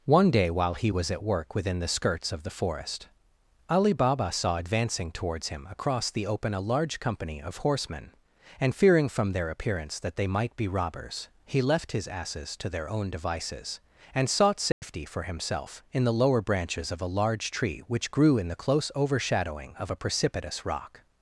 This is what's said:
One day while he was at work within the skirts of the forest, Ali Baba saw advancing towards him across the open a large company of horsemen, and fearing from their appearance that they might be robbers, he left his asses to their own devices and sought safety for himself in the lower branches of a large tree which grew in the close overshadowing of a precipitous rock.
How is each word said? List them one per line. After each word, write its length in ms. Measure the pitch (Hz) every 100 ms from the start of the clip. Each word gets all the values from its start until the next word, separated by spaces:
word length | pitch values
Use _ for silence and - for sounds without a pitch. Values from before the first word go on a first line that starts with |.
One 260 | - 160 196
day 180 | 120 87
while 240 | 85 87
he 160 | 87 113
was 240 | 90 85
at 120 | 85
work 300 | 101 92 -
within 260 | 110 95 90
the 80 | 85
skirts 440 | - 90 82 -
of 120 | 80
the 120 | 85 -
forest, 540 | 95 76 - - - _ _ _ _ _ -
Ali 240 | 170 208
Baba 400 | 175 127 135 92
saw 240 | - 95 85
advancing 560 | 85 110 117 - 82
towards 380 | - 90 82 -
him 180 | 76 69
across 400 | 101 143 123 -
the 160 | 123 98
open 280 | 107 113
a 80 | 98
large 380 | 98 131 160 -
company 420 | - - 82 73
of 160 | 76 -
horsemen, 540 | 143 143 - 76 - _ _ _ - -
and 120 | 135
fearing 360 | - 196 170 139
from 240 | - 101
their 160 | 92 82
appearance 500 | - 123 90 76 -
that 160 | 92 -
they 100 | 98
might 300 | 98 120 -
be 140 | 101
robbers, 580 | 95 85 - 113 - - _ -
he 160 | 139
left 300 | 127 165 -
his 160 | 113 -
asses 480 | 95 85 80 73 -
to 140 | 95
their 200 | 85 78
own 220 | 110 98
devices 680 | 85 85 85 - - - - _ _ -
and 160 | 135 127
sought 300 | - 202 202
safety 440 | - - - 87
for 200 | 73 90
himself 600 | 85 85 - 85 67 - _
in 120 | 135
the 100 | 123
lower 280 | 113 131 123
branches 500 | 104 98 82 - 80
of 100 | 85
a 140 | 90 95
large 340 | 110 110 -
tree 320 | - 110 73 -
which 240 | 120 -
grew 260 | - 156 123
in 100 | 87
the 140 | 85
close 300 | - 147 -
overshadowing 800 | 139 139 135 - 107 87 76 71 -
of 120 | 95
a 60 | -
precipitous 680 | - - 151 - 80 -
rock. 380 | - 76 - - _ _